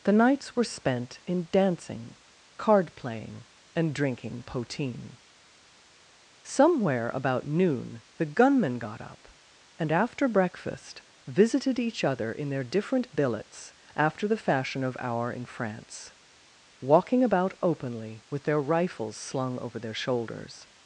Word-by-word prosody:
The 200 Hz, -, +4 dB
nights 245 Hz, +7 st, +5 dB
were 240 Hz, -, +3 dB
spent 125 Hz, -, -3 dB
in 180 Hz, -2 st, -2 dB
dancing, 180 Hz, -, 0 dB, 0.4 s
card 200 Hz, -7 st, +5 dB
playing, 115 Hz, -2 st, -10 dB, 0.3 s
and 165 Hz, -2 st, +1 dB
drinking 120 Hz, -4 st, -4 dB
poteen. 125 Hz, 0 st, -7 dB, 1.2 s
Somewhere 210 Hz, -, +3 dB
about 130 Hz, -2 st, -1 dB
noon 145 Hz, -7 st, 0 dB, 0.2 s
the 165 Hz, -, 0 dB
gunmen 230 Hz, -, +4 dB
got 115 Hz, -3 st, -9 dB
up, -, -, -17 dB, 0.5 s
and 160 Hz, -2 st, -2 dB
after 235 Hz, -, +2 dB
breakfast 190 Hz, -7 st, -2 dB, 0.2 s
visited 235 Hz, -, +3 dB
each 235 Hz, -2 st, -2 dB
other 115 Hz, -4 st, 0 dB
in 145 Hz, +4 st, -6 dB
their 135 Hz, -1 st, -3 dB
different 210 Hz, -, -1 dB
billets 125 Hz, -8 st, -3 dB, 0.2 s
after 155 Hz, +7 st, +1 dB
the 220 Hz, 0 st, 0 dB
fashion 135 Hz, 0 st, 0 dB
of 130 Hz, -1 st, -3 dB
our 120 Hz, -1 st, -3 dB
in 125 Hz, 0 st, -9 dB
France, 115 Hz, -3 st, -10 dB, 0.7 s
walking 175 Hz, -, +5 dB
about 190 Hz, -6 st, +3 dB
openly 120 Hz, -10 st, -3 dB
with 145 Hz, -1 st, -6 dB
their 150 Hz, -1 st, +2 dB
rifles 155 Hz, -8 st, -1 dB
slung 130 Hz, 0 st, -4 dB
over 120 Hz, -1 st, -9 dB
their 115 Hz, -1 st, -8 dB
shoulders. 120 Hz, 0 st, -4 dB
145 Hz, 130 wpm, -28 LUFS, 120-195 Hz, 1.2 s, nights